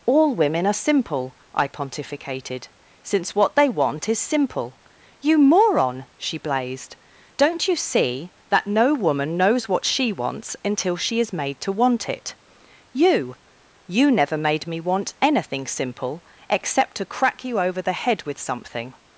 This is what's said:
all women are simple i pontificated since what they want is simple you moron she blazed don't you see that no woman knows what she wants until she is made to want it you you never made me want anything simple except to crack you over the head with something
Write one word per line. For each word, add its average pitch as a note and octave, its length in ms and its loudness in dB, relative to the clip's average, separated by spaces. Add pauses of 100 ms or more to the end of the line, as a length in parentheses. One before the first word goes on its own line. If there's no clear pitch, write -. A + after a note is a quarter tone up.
all D4 260 4
women E3 320 2
are G3+ 220 0
simple D#3 500 0 (160)
i C#3 140 0
pontificated C#3 1000 -8 (340)
since F3+ 320 -4
what G3+ 200 2
they C#4+ 140 6
want D3+ 400 -2
is A3 80 0
simple B3 640 -2 (400)
you D#4 180 2
moron C#4 720 4 (100)
she - 220 -8
blazed C3 560 -4 (420)
don't E4 300 2
you F4+ 80 2
see D3+ 580 -2 (160)
that G3 160 2
no A3+ 300 2
woman D#3 420 0
knows G#3+ 320 2
what F#3 160 0
she B3 260 0
wants B2+ 440 -6 (100)
until G3 320 -2
she A3+ 220 -2
is A3+ 120 -2
made C#3+ 300 -6
to G3 100 -4
want A#3 380 0
it - 240 -8 (580)
you B3 440 0 (500)
you A#3+ 240 2
never D#3+ 280 4
made D3+ 280 0
me E3 140 -6
want F3+ 420 -2
anything E3+ 460 0
simple C3 580 -6 (240)
except - 460 0
to G3 100 -6
crack - 380 -2
you B3 160 -4
over F3+ 220 -2
the F#3 100 -2
head F#3 320 -2
with C#3+ 160 -8
something B2 560 -8 (220)